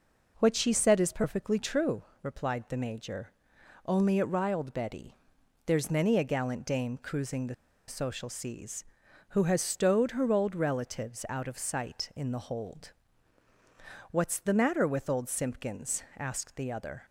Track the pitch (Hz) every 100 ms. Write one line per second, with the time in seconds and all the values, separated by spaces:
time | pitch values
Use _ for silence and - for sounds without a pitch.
0 | _ _ _ - 226 - 240 220 220 208
1 | 180 - - 196 - 214 - 277 320 110
2 | - _ 143 - 135 123 113 127 120 113
3 | - 92 - _ _ _ - - - 190
4 | 196 190 165 180 196 185 131 123 113 90
5 | - - _ _ _ _ - 160 139 156
6 | 185 220 135 135 127 123 131 135 123 127
7 | - 147 135 135 127 120 _ _ - -
8 | 131 - 123 - 123 117 104 - - _
9 | _ - _ 202 170 180 - - 185 208
10 | 247 240 254 208 202 180 156 131 123 -
11 | 117 120 - 131 131 131 - 139 120 -
12 | - - 131 123 - 117 104 - - _
13 | _ _ _ _ _ _ _ - - -
14 | - 165 170 - 202 202 254 339 170 135
15 | - 131 123 - 131 120 123 98 - -
16 | - - 139 123 - - 127 113 78 98
17 | -